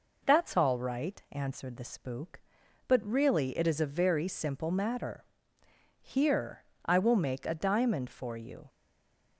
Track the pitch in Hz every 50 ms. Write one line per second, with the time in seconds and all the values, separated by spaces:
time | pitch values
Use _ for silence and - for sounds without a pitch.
0 | _ _ _ _ _ - 285 330 339 - - 185 156 135 127 120 123 123 120 123
1 | 131 180 208 - _ _ - 143 139 135 131 - - 131 123 120 123 - - -
2 | _ 131 120 120 156 - - - _ _ _ _ _ _ _ _ _ - 262 233
3 | 180 208 220 269 285 285 226 160 135 131 - - 170 165 151 143 156 139 143 165
4 | 180 185 170 147 160 185 - - - 147 139 - 160 165 180 190 202 220 247 247
5 | 156 120 - - _ _ _ _ _ _ _ _ - _ _ _ _ _ _ _
6 | _ - - 262 285 311 240 143 120 113 - - _ _ _ _ - - 180 185
7 | 190 226 247 208 160 135 131 - - 156 160 156 - 190 196 226 254 254 190 139
8 | 127 123 - - 131 120 117 117 113 - 92 92 - 139 _ _ _ _ _ _
9 | _ _ _ _ _ _ _